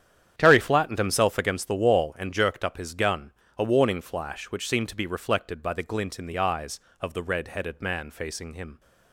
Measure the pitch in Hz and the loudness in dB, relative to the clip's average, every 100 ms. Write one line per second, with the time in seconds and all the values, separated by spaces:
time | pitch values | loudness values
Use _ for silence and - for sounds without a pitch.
0 | _ _ _ - 160 135 - 143 - 107 | _ _ _ 4 8 8 6 2 2 0
1 | 98 - 107 - 101 92 - 98 117 101 | 0 4 2 2 -2 -2 -2 2 4 4
2 | 76 80 95 92 104 - 90 - 87 87 | 2 -6 -6 2 0 0 -6 -6 -12 -2
3 | 104 85 73 _ _ - 110 127 127 90 | 0 -2 -8 _ _ -6 2 4 4 0
4 | - 85 73 - - 98 - 120 110 104 | -4 -8 -6 -10 -10 -8 -2 -2 -2 -6
5 | 92 87 - 101 - 82 87 87 87 107 | -6 -6 0 0 0 -8 -6 -6 -4 -4
6 | 98 - 85 87 92 82 73 - _ _ | -4 -8 -8 -2 0 -2 -6 -14 _ _
7 | 92 82 92 87 82 101 87 78 95 87 | -8 -6 -4 -4 -4 -8 -8 -6 -6 -6
8 | 76 - 80 - 82 80 85 69 _ _ | -8 -10 -10 -10 -12 -12 -14 -16 _ _
9 | _ | _